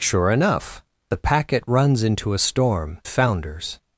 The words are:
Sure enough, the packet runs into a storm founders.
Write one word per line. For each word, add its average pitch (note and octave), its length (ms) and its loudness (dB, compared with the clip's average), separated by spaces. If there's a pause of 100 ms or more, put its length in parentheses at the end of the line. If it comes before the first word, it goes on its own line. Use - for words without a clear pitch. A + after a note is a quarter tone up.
Sure F#2 300 2
enough, D3 500 0 (300)
the - 60 -2
packet C#3+ 500 0
runs B2+ 340 2
into A2 320 0
a G2 60 0
storm F2 680 0
founders. F2+ 720 -2 (180)